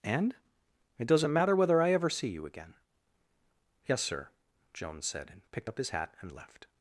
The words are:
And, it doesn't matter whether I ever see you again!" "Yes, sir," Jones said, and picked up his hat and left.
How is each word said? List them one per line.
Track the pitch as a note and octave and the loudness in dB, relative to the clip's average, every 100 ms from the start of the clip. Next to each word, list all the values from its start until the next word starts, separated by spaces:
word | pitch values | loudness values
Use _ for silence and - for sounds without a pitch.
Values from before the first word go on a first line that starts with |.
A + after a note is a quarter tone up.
And, | - C3 A3 - _ _ _ _ _ - | 0 0 0 -4 _ _ _ _ _ -8
it | A#2+ | 2
doesn't | D#3+ D3+ | 4 4
matter | D#3 F#3 | 4 4
whether | F#3+ F3+ E3 | 4 6 6
I | E3+ | 4
ever | F3+ E3 | 2 0
see | - B2 | -2 -4
you | E2 | -6
again!" | D2+ E2 E2 - _ _ _ _ _ _ _ _ _ _ - | -8 -12 -16 -20 _ _ _ _ _ _ _ _ _ _ -2
"Yes, | B2+ | -2
sir," | - D2+ D2 _ _ _ _ | -2 -6 -10 _ _ _ _
Jones | - E2+ D#2 - | -12 -10 -8 -8
said, | D#2+ C#2+ | -8 -12
and | F#2 _ | -20 _
picked | - - | -10 -8
up | - | -8
his | C3 | -4
hat | D#2+ D#2+ - | -4 -6 -10
and | F#2 | -14
left. | C2+ - - - _ | -14 -18 -20 -20 _